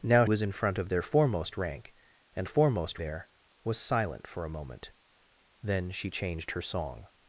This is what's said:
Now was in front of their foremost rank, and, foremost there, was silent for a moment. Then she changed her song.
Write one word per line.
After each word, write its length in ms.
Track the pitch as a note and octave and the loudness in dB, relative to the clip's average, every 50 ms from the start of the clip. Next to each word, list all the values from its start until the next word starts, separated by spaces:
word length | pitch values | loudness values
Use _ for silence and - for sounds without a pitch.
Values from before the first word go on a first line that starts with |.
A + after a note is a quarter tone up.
| - | 6
Now 220 | A2+ A#2+ A#2+ A#2 | 6 8 8 8
was 180 | G#2+ G#2+ G#2+ | 6 4 2
in 100 | G#2+ G2+ | 2 -2
front 260 | F#2+ - - G2+ F#2 G#2+ | -2 0 0 0 0 0
of 100 | F2+ F#2+ | -2 2
their 140 | F#2 F2 | 0 0
foremost 560 | E2+ - - D3 D#3 C3 G#2 E2+ D#2+ - - - | 0 4 4 4 4 4 2 0 -2 -2 -4 -4
rank, 360 | F#2 E2 C#2+ - - - _ _ _ _ _ _ _ _ _ | -4 -4 -4 -8 -12 -18 _ _ _ _ _ _ _ _ _
and, 120 | - F#2+ | -6 -6
foremost 560 | - - D3 D3+ D3 A#2+ F#2 D#2+ - - - | 0 2 4 4 4 4 2 -2 -4 -4 -6
there, 300 | E2+ D2+ D2+ E2 - _ _ _ _ _ _ _ _ | -6 -6 -6 -8 -12 _ _ _ _ _ _ _ _
was 140 | A2+ A2+ - | -4 -2 -2
silent 480 | - - C3+ A#2 G#2+ F2 C2+ - - | 0 0 0 0 0 -2 -6 -10 -12
for 180 | - - F2+ E2+ | -10 -8 -6 -6
a 60 | D#2 | -6
moment. 420 | D#2+ D#2 D2 C2 A#1+ - - - - _ _ _ _ _ _ _ _ _ _ _ _ _ | -6 -8 -8 -10 -12 -14 -14 -18 -20 _ _ _ _ _ _ _ _ _ _ _ _ _
Then 280 | - G#2 G2 F#2+ F2+ F2+ | -2 0 0 0 0 -2
she 200 | F#2 - - F#2+ | -6 -6 -6 -4
changed 420 | - - G2+ F2+ E2+ D#2+ - - | -4 -2 -4 -2 -4 -4 -6 -6
her 100 | - F2+ | -6 -4
song. 440 | - - - F2+ D#2 C#2+ B1 A1+ - - _ _ _ | -4 -2 -2 -2 -4 -4 -8 -12 -16 -20 _ _ _